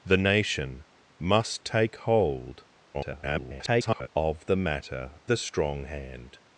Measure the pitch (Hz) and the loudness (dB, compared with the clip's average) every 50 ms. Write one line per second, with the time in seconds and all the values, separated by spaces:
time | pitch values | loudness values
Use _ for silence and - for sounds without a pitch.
0 | _ 92 95 95 95 98 101 107 101 - - - 69 67 65 67 - _ _ _ | _ 4 4 6 6 4 4 4 2 2 -2 -4 -4 -6 -8 -12 -16 _ _ _
1 | _ _ _ _ 80 90 101 110 110 - - - _ - - 113 113 110 - - | _ _ _ _ 2 4 4 4 4 2 -8 -10 _ -2 2 2 2 2 -2 -6
2 | - - 113 110 95 78 69 64 62 64 67 - - _ _ _ _ _ - 71 | 0 2 4 4 4 2 0 -4 -8 -12 -14 -16 -20 _ _ _ _ _ -8 -6
3 | 69 69 67 - - 69 73 78 64 62 65 67 - - 117 120 - 113 110 - | -6 -6 -8 -8 -6 -4 -4 -4 -4 -8 -12 -8 -2 0 2 2 2 0 -2 -2
4 | 64 - _ 76 78 78 78 - - - 95 95 92 82 73 71 - - 67 65 | -4 -4 _ 0 0 0 -2 -2 0 0 0 2 2 0 -2 -2 -4 -6 -8 -8
5 | 65 64 71 - _ - 120 - - - - 92 80 73 71 71 67 69 76 71 | -8 -10 -12 -16 _ -2 0 0 0 -4 -2 0 0 0 -2 -4 -6 -8 -8 -10
6 | 67 65 65 62 60 65 - - _ _ _ | -10 -10 -12 -14 -16 -18 -20 -20 _ _ _